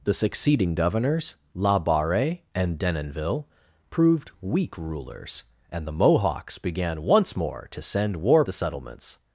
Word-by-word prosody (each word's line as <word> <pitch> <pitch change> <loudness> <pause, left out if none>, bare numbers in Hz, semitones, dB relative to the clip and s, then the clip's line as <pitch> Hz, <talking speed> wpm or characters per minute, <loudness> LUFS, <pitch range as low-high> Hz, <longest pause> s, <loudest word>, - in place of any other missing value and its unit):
The 100 - +2
succeeding 105 - +3
governors, 115 - 0 0.2
La 100 +2 +2
Barre 95 - +1
and 90 -4 -1
Denonville, 80 - -3 0.5
proved 165 -2 +3
weak 160 - -2
rulers, 80 -6 -8 0.3
and 85 -2 -7
the - - -5
Mohawks 75 - +2
began 85 -3 -4
once - - +4
more - - -5
to - - -9
send 100 -1 0
war 120 - +5
the 95 - -5
settlements. 70 -9 -6
90 Hz, 135 wpm, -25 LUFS, 80-125 Hz, 0.5 s, war